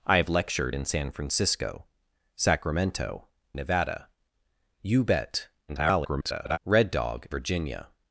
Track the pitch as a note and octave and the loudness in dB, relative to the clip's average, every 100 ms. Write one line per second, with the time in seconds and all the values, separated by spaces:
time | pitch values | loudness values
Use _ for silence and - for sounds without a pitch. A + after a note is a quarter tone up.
0 | - F#2+ F2 E2+ - - B1+ C2+ C#2 D#2+ | 4 4 4 2 0 -2 -2 -2 -2 -2
1 | C#2 - C#2+ - G2 - G1+ - - _ | -2 -6 -4 0 0 0 -6 -8 -18 _
2 | _ _ _ - G2+ D#2+ E2 D#2 F#2+ - | _ _ _ -2 2 2 0 0 0 -2
3 | A1+ - _ _ _ C#2 C#2 F2+ - - | -6 -8 _ _ _ -8 0 0 0 -4
4 | - _ _ _ _ _ _ _ F#2+ B2 | -12 _ _ _ _ _ _ _ 2 2
5 | A2+ E2 A1+ - - _ - C#2+ D#2 F#2 | 4 0 0 -8 -10 _ -10 -2 2 2
6 | C#2+ C#2 - - - - - G#2+ G#2 C#2+ | 0 -2 -4 -6 -4 -6 4 4 4 0
7 | A#1 A#1 - C#2+ B1+ F2+ D2+ G1+ - _ | -2 -6 -6 -6 -2 -2 -2 -6 -12 _
8 | _ | _